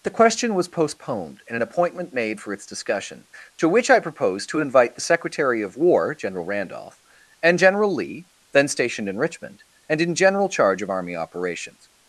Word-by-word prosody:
The - - -6
question 225 -1 +4
was 180 -1 0
postponed, 155 -4 -5
and 115 - -8
an 115 - -3
appointment 175 +6 -3
made 110 -1 -3
for - - -8
its - - -13
discussion, - - -7 0.3
to 165 - +3
which 245 +8 +3
I 245 -4 +9
proposed 140 - -4
to 155 -1 -1
invite 125 -4 +4
the - - -9
Secretary 170 -8 0
of 100 -3 -7
War, 175 -3 +3
General 95 - -7
Randolph, 100 -2 -7 0.4
and 170 +2 +6
General 195 +2 +5
Lee, 170 - -8 0.3
then 140 0 +6
stationed 120 -7 -2
in 95 - -8
Richmond, - - -6 0.3
and 155 +1 +1
in 170 0 +1
general 190 +3 +4
charge 95 - +2
of 105 - -7
army 90 -3 -5
operations. 85 +1 -8
155 Hz, 185 wpm, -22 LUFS, -, 0.4 s, I